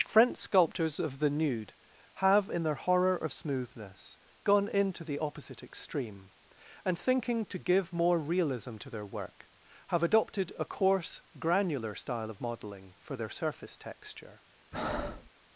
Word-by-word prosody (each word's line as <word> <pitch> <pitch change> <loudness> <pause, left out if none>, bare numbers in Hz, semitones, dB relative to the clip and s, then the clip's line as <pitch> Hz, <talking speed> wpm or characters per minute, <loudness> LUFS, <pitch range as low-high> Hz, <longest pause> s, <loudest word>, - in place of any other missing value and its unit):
French 230 +3 +6
sculptors 165 -4 +3
of 140 -5 -3
the 150 -1 +4
nude 140 -7 -1 0.4
have, 195 +1 +5
in 170 - -1
their 155 -2 +1
horror 180 +5 +3
of 160 -3 -3
smoothness, 120 -9 -5 0.3
gone 205 0 +5
into 195 -4 +1
the 145 -3 -3
opposite 150 -2 -6
extreme; 100 -8 -6 0.5
and, 185 -2 +1
thinking 240 +1 +1
to 185 - -5
give 180 0 +2
more 170 0 +3
realism 145 - -1
to 135 +6 -11
their 105 -4 -6
work, 100 - -9 0.4
have 170 -1 +2
adopted 195 -1 +2
a 155 - -1
coarse 190 +3 +1 0.2
granular 160 - +1
style 115 -2 -4
of 105 - -11
modelling 100 -6 -7
for 135 - -7
their 110 -3 -5
surface - - -4
texture. - - -12
160 Hz, 145 wpm, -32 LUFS, 120-185 Hz, 0.5 s, French